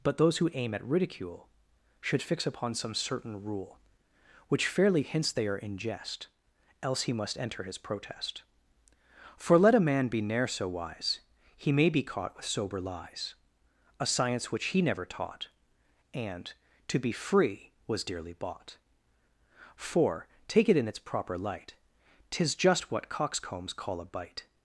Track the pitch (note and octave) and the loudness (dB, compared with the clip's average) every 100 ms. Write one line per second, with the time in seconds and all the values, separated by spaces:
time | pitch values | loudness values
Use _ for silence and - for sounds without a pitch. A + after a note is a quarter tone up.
0 | - C3+ D#3+ D#3+ E3 C3+ A#2+ G2+ A#2+ E3+ | 0 4 4 4 0 0 -4 -4 0 0
1 | F3+ - F2+ E2+ - _ _ _ _ _ | 0 -4 -10 -12 -18 _ _ _ _ _
2 | - C3+ - E3+ D3+ - A#2+ A2+ A#2 G#2+ | -2 -2 0 -2 -2 -4 -4 -4 -6 -6
3 | - B2+ A#2 G#2 G#2 G#2 F#2 - _ _ | -4 -6 -6 -8 -6 -6 -6 -16 _ _
4 | _ _ _ - _ C#3+ - - G3+ E3+ | _ _ _ -20 _ 0 2 4 6 4
5 | B2 D#3+ D#3 - G#2 G2 G#2+ G2 A2 G2 | 2 0 0 0 -2 -2 -4 -6 -6 -6
6 | - - - _ _ _ _ _ C3+ C3 | -10 -12 -14 _ _ _ _ _ -4 -2
7 | - A2+ G#2 - B2 - F#2+ - - G#2 | 0 -2 -2 -4 -6 -6 -8 -10 -6 -6
8 | - - - - _ _ _ _ _ _ | -6 -10 -10 -10 _ _ _ _ _ _
9 | _ - - - - E3+ G#3 A#3 D#3+ C#3 | _ -20 -20 -12 6 8 10 8 6 4
10 | B2+ A2 G#2 A2+ B2+ - F#2+ F2 E2 D#2+ | 2 0 0 0 0 -2 -4 -2 -6 -6
11 | - - _ _ _ _ - C#3+ E3+ D3+ | -6 -6 _ _ _ _ 0 4 4 4
12 | - - F#2 - - - G2+ G2 F#2 F2 | -2 -6 -8 -8 -6 -4 -2 -4 -6 -8
13 | D#2+ - - - _ _ _ _ _ _ | -12 -12 -12 -12 _ _ _ _ _ _
14 | C3+ - B2 B2 - A2+ - F#3 E3 F#2 | -2 2 2 0 -2 -4 2 2 2 0
15 | F2+ - F2 - - _ _ _ _ _ | -6 -6 -8 -6 -14 _ _ _ _ _
16 | _ C#3 G#2+ F2+ - - _ _ - D3 | _ -8 -6 -8 -12 -18 _ _ -2 0
17 | B2 - - G3 C3+ G2 - _ - G#2+ | 0 -4 4 4 4 0 -16 _ -4 -4
18 | - F2 E2 E2+ F#2+ E2+ - - _ _ | -2 -8 -8 -8 -8 -8 -16 -20 _ _
19 | _ _ _ _ _ - - - - F3 | _ _ _ _ _ -20 -20 -14 -2 2
20 | B2+ E2 - _ - G#3+ A#3 E3 A2 - | 2 0 -10 _ 2 4 6 4 4 -6
21 | - A2 - F2+ G2+ F2 - - _ _ | -6 -6 -4 -4 -4 -6 -12 -20 _ _
22 | _ _ _ - E3 - F3+ F3 - A2 | _ _ _ -2 -2 4 4 4 0 -6
23 | - - D3+ - - F2+ F#2 - - F2+ | -6 -4 -4 -4 -8 -10 -10 -8 -6 -6
24 | E2+ F#2 F2 - - _ | -6 -10 -10 -14 -18 _